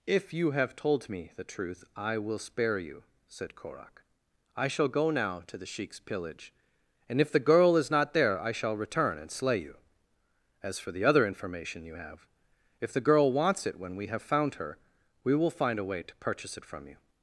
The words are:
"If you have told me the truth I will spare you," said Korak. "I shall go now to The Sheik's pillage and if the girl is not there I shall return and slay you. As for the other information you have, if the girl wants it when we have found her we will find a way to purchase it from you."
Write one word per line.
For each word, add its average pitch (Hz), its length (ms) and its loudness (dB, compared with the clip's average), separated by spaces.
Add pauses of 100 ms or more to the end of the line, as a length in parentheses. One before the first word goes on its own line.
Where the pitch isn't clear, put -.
"If 185 260 0
you 165 180 2
have 135 240 0
told 147 340 0
me 87 260 -8
the 95 80 -10
truth 90 400 -8 (120)
I 110 220 -2
will 107 220 -4
spare 113 400 0
you," 73 240 -10 (240)
said - 260 -10
Korak. - 500 -16 (520)
"I 127 120 -2
shall 143 200 2
go 151 240 2
now 101 300 -2
to - 180 -12
The 92 60 -10
Sheik's - 340 -10
pillage - 560 -8 (520)
and 123 140 2
if 151 100 4
the 151 80 4
girl 170 380 8
is 147 140 2
not 147 240 2
there 110 240 4
I 110 120 -2
shall 110 240 -2
return 107 440 0
and 80 100 -12
slay 131 280 0
you. 76 200 -8 (880)
As 98 160 -6
for - 120 -8
the 92 140 -2
other 139 220 6
information 90 580 -8
you 80 120 -12
have, 82 340 -14 (500)
if - 140 -6
the 135 80 0
girl 143 320 6
wants 165 340 0
it 95 100 -6
when 90 200 -8
we 101 100 -6
have 107 160 -6
found 147 320 -2
her 78 240 -10 (460)
we 135 100 4
will 160 160 2
find 120 280 -2
a 98 60 -4
way 95 180 -4
to - 120 -18
purchase - 420 -8
it - 80 -16
from 71 220 -14
you." 71 80 -18 (280)